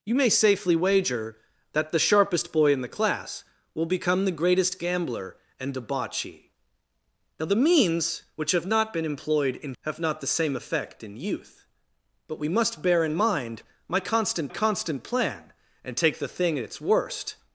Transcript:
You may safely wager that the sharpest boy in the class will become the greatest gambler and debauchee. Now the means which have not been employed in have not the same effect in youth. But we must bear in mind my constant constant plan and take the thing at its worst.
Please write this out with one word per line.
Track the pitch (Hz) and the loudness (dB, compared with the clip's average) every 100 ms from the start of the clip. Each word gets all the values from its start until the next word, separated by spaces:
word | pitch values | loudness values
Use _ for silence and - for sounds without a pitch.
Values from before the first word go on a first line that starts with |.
You | - | 0
may | 254 254 | 2 4
safely | - 214 196 180 | 4 4 4 2
wager | 165 185 196 - 120 110 - _ _ _ | 2 4 2 2 -4 -6 -12 _ _ _
that | 151 156 | -2 0
the | 165 | 0
sharpest | - 208 202 175 - | 4 4 4 0 0
boy | 160 147 | 2 4
in | 135 | 4
the | 123 | -2
class | - 214 110 - - - _ _ | -2 -2 -2 -8 -16 -18 _ _
will | 147 160 | -4 -2
become | 180 175 185 | 0 2 2
the | 196 | 2
greatest | 151 175 180 180 - | 0 2 4 2 -2
gambler | 175 180 156 110 95 - _ _ | -2 -2 -2 -4 -6 -12 _ _
and | 131 | -6
debauchee. | 131 113 135 110 - 98 78 _ _ _ _ _ _ _ _ _ _ | -6 -4 -4 -2 -6 -8 -12 _ _ _ _ _ _ _ _ _ _
Now | 165 | -2
the | 208 | 2
means | 294 349 185 165 - - _ - | 4 6 4 2 -2 -6 _ -6
which | - | 0
have | 180 175 | 0 2
not | 220 220 | 0 0
been | 170 160 | -2 -2
employed | 143 - 151 139 123 | -4 0 2 2 -2
in | 139 123 | -8 -6
have | 156 147 | -6 -2
not | 165 147 | -2 -2
the | - | -4
same | - 160 127 | -2 -2 -2
effect | - 160 110 - | -4 -4 -4 -12
in | 104 104 | -12 -8
youth. | 190 175 - - _ _ _ _ _ _ _ | -4 -6 -8 -20 _ _ _ _ _ _ _
But | 156 | -6
we | 151 | 0
must | 202 220 - | 0 0 0
bear | 180 175 | 2 2
in | 156 | 2
mind | 160 220 170 117 113 - _ - | 2 2 0 -4 -8 -14 _ -4
my | 180 | -4
constant | 190 226 208 - 143 | 0 0 0 -4 -6
constant | - 220 208 - 139 | 0 0 0 -4 -6
plan | - 247 180 98 - _ _ _ | -2 -2 -2 -4 -14 _ _ _
and | - 123 | -8 0
take | 160 - | 0 0
the | 139 | -8
thing | - 175 151 | -2 0 0
at | |
its | 107 - | -4 -6
worst. | 151 208 104 - - - _ | 2 2 0 -8 -12 -14 _